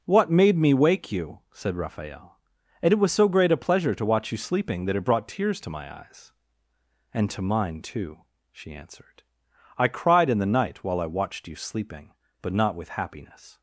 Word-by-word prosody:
"What 205 -2 +5
made 190 +2 +6
me 150 -3 +5
wake 155 +8 +3
you?" 85 -6 -6
said 100 -3 -5
Raphael. 75 -4 -10 0.4
and 170 - +4
"It - - +4
was 200 -3 +3
so 210 +2 +5
great 185 -2 +4
a 165 - +5
pleasure 175 +4 0
to 110 - -4
watch 110 0 0
you 115 - -4
sleeping 180 - -3
that 95 +1 -1
it 100 - -2
brought 115 -3 +1
tears 205 0 -3
to - - -11
my 75 -3 -10
eyes." - - -20 0.8
"And 105 -3 -1
to - - -8
mine, 95 -5 -2
too," 90 -9 -8 0.3
she 80 - -16
answered. 70 -1 -19 0.5
"I - - +4
cried 170 -2 +4
in 120 - +2
the 100 - 0
night 120 +4 -1
while 90 -2 -2
I 85 - -3
watched 95 +5 -5
you - - -12
sleeping, 85 -9 -9 0.3
but 90 - -5
not 105 -2 +1
with 85 -1 -12
happiness. - - -10
110 Hz, 200 wpm, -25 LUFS, -, 0.8 s, made